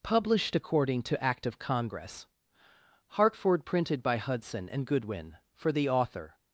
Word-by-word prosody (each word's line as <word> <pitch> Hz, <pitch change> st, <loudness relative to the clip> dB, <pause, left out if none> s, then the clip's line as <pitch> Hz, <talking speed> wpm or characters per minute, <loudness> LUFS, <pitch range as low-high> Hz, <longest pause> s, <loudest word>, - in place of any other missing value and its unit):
PUBLISHED 225 Hz, -3 st, +3 dB
ACCORDING 135 Hz, -6 st, +1 dB
TO 120 Hz, -, -2 dB
ACT 125 Hz, -1 st, 0 dB
OF 120 Hz, -2 st, -4 dB
CONGRESS. 120 Hz, -5 st, -4 dB, 0.8 s
HARTFORD 205 Hz, -6 st, +3 dB
PRINTED 165 Hz, -6 st, 0 dB
BY 120 Hz, -1 st, +2 dB
HUDSON 115 Hz, -5 st, -5 dB
and 135 Hz, 0 st, -4 dB
GOODWIN, 105 Hz, -, -3 dB, 0.2 s
FOR 160 Hz, -2 st, -1 dB
THE 145 Hz, -2 st, +2 dB
AUTHOR. 125 Hz, -11 st, -1 dB
130 Hz, 140 wpm, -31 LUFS, 120-165 Hz, 0.8 s, PUBLISHED